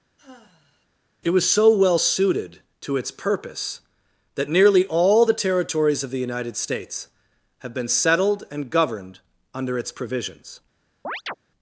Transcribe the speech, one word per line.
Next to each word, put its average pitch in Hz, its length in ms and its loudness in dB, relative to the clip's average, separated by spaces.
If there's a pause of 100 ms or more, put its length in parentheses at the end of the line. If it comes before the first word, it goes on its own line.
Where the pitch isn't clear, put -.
(1200)
It 170 80 0
was 185 180 2
so 220 240 6
well 190 260 4
suited 127 640 0 (180)
to 139 180 -4
its - 140 -6
purpose - 720 -6 (520)
that 143 160 -4
nearly 190 380 6
all 190 360 4
the 226 120 4
territories 156 680 0
of 127 80 -8
the 131 80 -4
United 120 380 -6
States - 520 -6 (500)
have 120 160 -12
been 120 140 -4
settled 185 640 2
and 143 180 -8
governed 113 480 -2 (340)
under 127 240 -4
its 120 140 -6
provisions. 113 720 -8 (1000)